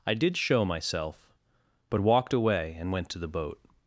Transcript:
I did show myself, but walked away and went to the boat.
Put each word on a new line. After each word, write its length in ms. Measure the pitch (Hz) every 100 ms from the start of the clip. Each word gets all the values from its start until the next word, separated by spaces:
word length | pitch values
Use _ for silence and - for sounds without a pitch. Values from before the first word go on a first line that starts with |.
I 80 | -
did 220 | 110 165
show 300 | 175 - 127
myself, 640 | 98 82 - 85 78 - _ _ _ _ _ _ _
but 120 | 107
walked 340 | 101 123 123
away 440 | 127 110 95 80 80
and 140 | 90
went 180 | 92 82
to 80 | 87
the 100 | 82
boat. 320 | 82 73 - _ _